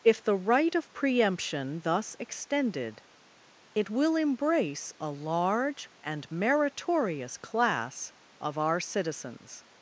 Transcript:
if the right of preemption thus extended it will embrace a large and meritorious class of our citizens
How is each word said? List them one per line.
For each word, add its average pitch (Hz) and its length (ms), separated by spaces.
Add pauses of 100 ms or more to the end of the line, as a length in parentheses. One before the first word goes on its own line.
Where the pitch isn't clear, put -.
if 220 200
the 208 140
right 240 360
of 339 200
preemption 185 840
thus 165 400
extended 160 840 (720)
it 208 140
will 294 280
embrace 285 840
a 151 100
large 175 760 (140)
and 151 280
meritorious 226 1080
class 160 760 (260)
of 147 200
our 160 220
citizens - 840 (160)